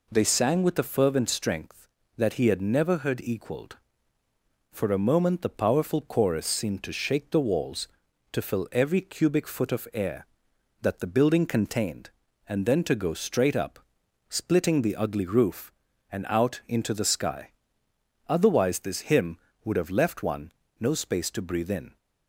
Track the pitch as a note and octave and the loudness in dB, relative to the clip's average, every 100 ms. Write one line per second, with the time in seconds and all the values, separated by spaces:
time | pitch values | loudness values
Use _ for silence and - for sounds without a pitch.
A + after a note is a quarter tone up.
0 | _ A2 G#2 - B2 F3 F3+ D#3+ C3 - | _ 2 2 2 2 4 2 0 -2 2
1 | C#3 C3+ A2+ - - D#2+ D#2 - _ _ | 2 2 0 -2 -2 -4 -8 -20 _ _
2 | _ - A2 - A#2 F#2 G2 B2+ D#3+ E3+ | _ -2 -2 4 2 4 2 0 2 0
3 | C#3 B2+ A#2+ A2+ - B1 - - _ _ | -2 -4 -6 -8 -8 -12 -14 -20 _ _
4 | _ _ _ _ _ _ _ - G#2 G2 | _ _ _ _ _ _ _ -4 0 2
5 | G#2 E3 F3+ F3+ G#2+ - G#2+ C#3+ D3+ D#3 | 2 2 2 0 -4 0 2 2 0 -4
6 | - - G2+ D#2+ - - G#2+ G2 - E2+ | -2 2 2 0 -4 -4 -4 -6 -8 -8
7 | - C#3+ - E3 B2+ E2+ C2+ - - _ | -2 -2 0 0 2 0 -2 -8 -12 _
8 | _ _ _ - - G2 - B2 C#3 F#3 | _ _ _ -6 -2 -4 -2 0 2 0
9 | - - D#3 D3 - - B2+ B2 - A2 | -2 0 0 0 -4 -6 -4 -4 -6 -4
10 | F#2+ C2+ - _ _ _ _ _ G2 - | -4 -6 -16 _ _ _ _ _ -2 -2
11 | F#2 G2+ D3+ E3 E3 A#2+ G2+ - G2 B1+ | -2 2 4 4 2 0 0 0 -2 -6
12 | - _ _ _ - G2+ G2 D3+ E3+ B2 | -18 _ _ _ -6 -2 2 2 2 0
13 | F2+ D#2 - - C#3 B2+ C#2 - _ _ | 0 -4 -4 0 2 0 -4 -8 _ _
14 | _ _ _ - - F3 F3 D#3 A2 - | _ _ _ -10 2 2 4 2 2 0
15 | G#2+ G#2 F2+ A2+ G#2 - - _ _ _ | -2 -2 2 4 2 0 -18 _ _ _
16 | _ G2 F#2+ A2 B2 - - A#2 A2 G#2 | _ -8 -2 2 2 -2 -4 -4 -2 -2
17 | G2+ - F2+ C#2+ - _ _ _ _ _ | -2 0 -2 -6 -14 _ _ _ _ _
18 | _ _ - E3+ G#3+ C#3 F#2+ F2+ G2 F2+ | _ _ -4 4 4 4 2 0 -6 -8
19 | - D3+ F2 E2 _ _ A2+ F#2 E2 F#2+ | 0 2 2 -8 _ _ -2 -2 0 0
20 | E3+ - F2 C#2+ D2 _ _ _ A2+ D#3 | 0 0 -6 -6 -10 _ _ _ -2 -2
21 | - F#2 - - F2 F2 E2+ G2 A#1+ _ | -2 -4 -4 -8 -4 -4 -2 -6 -8 _
22 | _ _ | _ _